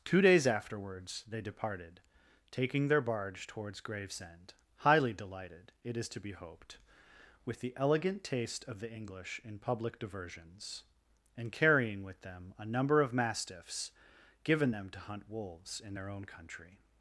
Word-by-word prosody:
Two 180 +3 +6
days 180 -7 +10
afterwards 100 -5 -2
they 110 +1 -6
departed, 95 -5 -7 0.5
"taking 130 +3 +1
their 150 0 +6
barge 100 -6 -4
towards 105 -3 -9
Gravesend," 95 -4 -9 0.2
highly 145 -5 +7
delighted, 95 -5 -12
it 120 0 -6
is 115 -1 -3
to - - -9
be 100 0 -9
hoped, 90 -2 -16 0.7
with 120 -1 -6
the 125 +1 -6
elegant 155 +8 +2
taste 120 -2 -3
of 120 -6 -10
the 115 +1 -8
English 100 -5 -9
in 105 -3 -13
public 115 +1 -3
diversions, 90 -3 -10 0.5
and 115 -1 -7
carrying 120 -8 +5
with 95 -1 -14
them 90 +1 -14
a 105 - -11
number 130 +7 +4
of 140 -5 +3
mastiffs, 115 -4 -2 0.5
given 150 -4 +4
them 100 -4 -4
to 100 0 -13
hunt 105 +1 -11
wolves 95 -5 -8
in 100 -3 -12
their 100 0 -8
own 100 0 -9
country. 85 +1 -15
105 Hz, 155 wpm, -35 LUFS, 95-125 Hz, 0.7 s, days